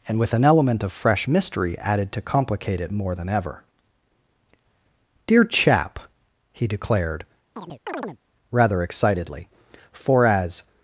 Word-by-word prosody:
"And 110 0 -2
with 115 +1 -1
an 120 +4 +3
element 135 -8 +4
of 100 - -4
fresh 110 +2 0
mystery 135 - -1
added 100 0 -3
to 110 - -6
complicate 105 -6 -3
it 85 - -7
more 100 -3 -4
than 90 +1 -9
ever, 105 -3 -5 1.6
dear 230 +1 +7
chap," 225 - +3 0.5
he 120 - -4
declared, 95 -7 -3 1.3
rather 115 -7 +2
excitedly. 90 0 -1 0.5
"For, 125 -2 +3
as 95 -6 0
105 Hz, 120 wpm, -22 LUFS, 95-120 Hz, 1.6 s, dear